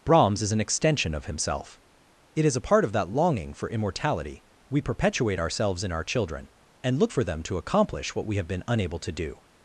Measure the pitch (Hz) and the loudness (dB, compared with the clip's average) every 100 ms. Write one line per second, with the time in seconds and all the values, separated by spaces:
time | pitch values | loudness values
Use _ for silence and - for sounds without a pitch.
0 | - 160 107 101 104 110 104 - 156 151 | 6 6 6 4 0 0 0 2 2 2
1 | 87 76 - 80 - 73 - - _ _ | 0 -2 -6 -4 -2 -4 -6 -20 _ _
2 | _ _ _ - 156 123 - 214 151 104 | _ _ _ 0 2 0 4 4 4 0
3 | 87 123 175 123 71 76 - 110 107 - | 0 2 2 0 -4 -8 -4 -2 -2 -2
4 | 151 101 73 67 _ _ _ 143 143 107 | -2 -2 -4 -10 _ _ _ -2 -2 0
5 | 196 - 113 90 82 - 104 90 98 82 | 0 2 0 0 -2 0 -2 0 -4 -4
6 | 80 131 92 71 67 _ _ _ 131 131 | -2 -2 -2 -6 -12 _ _ _ -2 2
7 | 226 - 95 80 82 90 - 202 214 73 | 2 2 -2 -4 -4 -6 0 2 2 -2
8 | - 107 107 101 87 92 101 117 90 85 | -6 -6 -2 -4 -2 -4 0 0 0 -4
9 | - 82 78 - _ _ | -6 -6 -6 -8 _ _